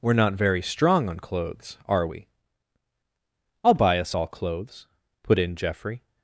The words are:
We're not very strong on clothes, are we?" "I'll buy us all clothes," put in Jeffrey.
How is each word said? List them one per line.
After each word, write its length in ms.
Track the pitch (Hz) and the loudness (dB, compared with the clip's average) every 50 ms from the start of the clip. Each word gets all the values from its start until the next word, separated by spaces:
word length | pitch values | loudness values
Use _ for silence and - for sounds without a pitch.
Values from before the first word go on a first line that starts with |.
| - | 0
We're 100 | 117 117 | 2 2
not 200 | 117 110 104 95 | 4 2 2 2
very 300 | 95 104 98 92 90 87 | 2 2 2 2 0 -4
strong 460 | - - - 151 170 190 175 123 95 | -8 -2 2 2 4 4 2 0 -2
on 100 | 82 85 | -6 -10
clothes, 580 | - - 95 90 85 - - - - - - _ - | -10 -6 -6 -4 -4 -6 -8 -12 -16 -20 -20 _ -4
are 220 | - 101 92 85 | 0 0 0 0
we?" 200 | 80 78 - - _ _ _ _ _ _ _ _ _ _ _ _ _ _ _ _ _ _ _ _ _ _ _ _ _ _ _ - | -2 -6 -12 -18 _ _ _ _ _ _ _ _ _ _ _ _ _ _ _ _ _ _ _ _ _ _ _ _ _ _ _ 4
"I'll 100 | 240 226 | 4 6
buy 240 | 127 110 92 90 | 6 4 4 4
us 180 | 90 87 - - | 2 -2 -4 -4
all 140 | 90 82 | -4 -4
clothes," 600 | - - - 92 87 82 85 104 - - - - _ _ _ _ _ _ _ _ | -6 -8 -8 -6 -6 -6 -6 -8 -12 -16 -20 -20 _ _ _ _ _ _ _ _
put 160 | - 113 95 | 2 2 2
in 160 | 90 87 87 | 2 -4 -4
Jeffrey. 460 | 85 95 82 - - - 104 117 123 _ _ _ _ | -6 -6 -6 -6 -6 -10 -12 -12 -12 _ _ _ _